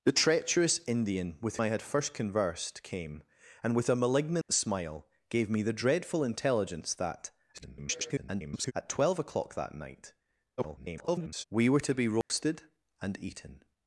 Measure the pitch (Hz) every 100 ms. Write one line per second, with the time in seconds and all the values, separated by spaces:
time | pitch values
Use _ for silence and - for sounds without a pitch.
0 | - 139 160 160 - - 127 - - 117
1 | 107 95 90 80 110 - 110 110 - 143
2 | 143 - 107 104 92 87 - - - 95
3 | 80 76 - _ - - 117 117 117 123
4 | 123 135 151 170 - - 113 95 82 78
5 | _ _ _ 117 107 107 107 110 120 170
6 | 175 170 131 - 139 117 95 82 - -
7 | 87 - - _ _ - 65 64 71 -
8 | - 139 - 98 73 73 - - - -
9 | 147 175 - - - - - 76 69 67
10 | - _ _ _ _ - 78 69 64 78
11 | - 175 160 - - 107 120 143 143 127
12 | 117 110 - - 151 160 - _ _ _
13 | - 95 98 - - 67 _ _